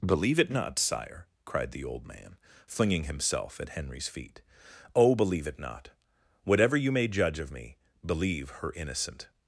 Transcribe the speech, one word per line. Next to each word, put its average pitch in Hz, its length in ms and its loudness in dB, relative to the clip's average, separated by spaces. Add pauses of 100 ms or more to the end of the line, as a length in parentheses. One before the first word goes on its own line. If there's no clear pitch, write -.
"Believe 95 340 4
it 165 100 4
not, 123 300 -2
sire," - 480 -2 (180)
cried 62 260 -4
the 69 120 -8
old 60 240 -8
man, 50 300 -18 (300)
flinging 98 360 2
himself 71 560 -4
at - 100 -8
Henry's 65 380 -8
feet; - 340 -12 (540)
"oh, 120 200 8
believe 92 320 2
it 73 120 -8
not. 58 300 -10 (540)
Whatever 113 340 6
you 135 140 2
may 127 160 2
judge 90 320 0
of 69 120 -8
me, 60 280 -14 (280)
believe 82 440 0
her - 240 -8
innocent. - 560 -8 (180)